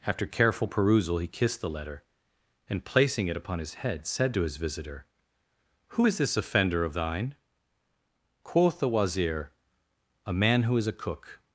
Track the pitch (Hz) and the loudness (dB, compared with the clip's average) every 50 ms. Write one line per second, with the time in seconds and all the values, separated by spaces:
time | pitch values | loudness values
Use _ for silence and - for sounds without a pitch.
0 | - - 98 - 104 - - - 117 113 104 - 117 101 - 107 98 101 110 110 | -2 -2 -2 -2 -4 -6 2 4 4 4 4 0 -4 -2 0 2 4 6 6 4
1 | 90 82 85 85 87 85 - - 120 117 - - - 85 78 78 76 76 73 71 | 4 2 -2 -2 -2 -6 -2 -2 -2 -2 -2 -4 -6 -6 -6 -6 -8 -10 -12 -12
2 | _ _ _ _ _ _ _ _ _ _ _ _ _ _ 107 90 - - - 131 | _ _ _ _ _ _ _ _ _ _ _ _ _ _ -6 -6 -6 2 4 4
3 | 139 135 - - 98 87 80 - - - 90 85 78 76 - - - 123 92 73 | 4 4 2 -2 -2 -2 -2 -4 -4 -6 -6 -4 -6 -8 -10 -6 -4 -4 -4 -4
4 | - - - - 131 131 117 101 85 78 69 73 82 78 - 80 71 73 71 71 | -6 -8 -2 -2 -2 0 2 0 0 0 -2 -4 -6 -6 -6 -6 -10 -10 -12 -14
5 | - _ _ _ _ _ _ _ _ _ _ _ _ _ _ _ _ _ - - | -16 _ _ _ _ _ _ _ _ _ _ _ _ _ _ _ _ _ 0 2
6 | 233 226 185 - 147 - - 107 - - - 107 95 90 85 85 85 80 76 85 | 2 2 2 2 -2 0 0 -4 -4 2 2 2 2 4 2 0 -2 -2 -2 -4
7 | 82 82 82 90 110 135 143 _ _ _ _ _ _ _ _ _ _ _ _ _ | -4 -2 -2 -4 -4 -6 -8 _ _ _ _ _ _ _ _ _ _ _ _ _
8 | _ _ _ _ _ _ _ _ _ - - 170 180 175 160 - 143 127 113 110 | _ _ _ _ _ _ _ _ _ -2 2 4 4 4 2 0 -2 0 2 2
9 | 101 92 85 95 90 82 80 78 76 - _ _ _ _ _ _ _ _ _ _ | 2 2 2 0 0 0 -2 -4 -6 -10 _ _ _ _ _ _ _ _ _ _
10 | _ _ _ _ _ 107 92 92 104 110 120 120 113 117 123 120 104 110 - - | _ _ _ _ _ -4 0 2 4 4 4 4 2 2 2 0 0 -2 -4 -4
11 | - 95 78 - - - - _ _ _ | -6 -6 -6 -8 -12 -20 -20 _ _ _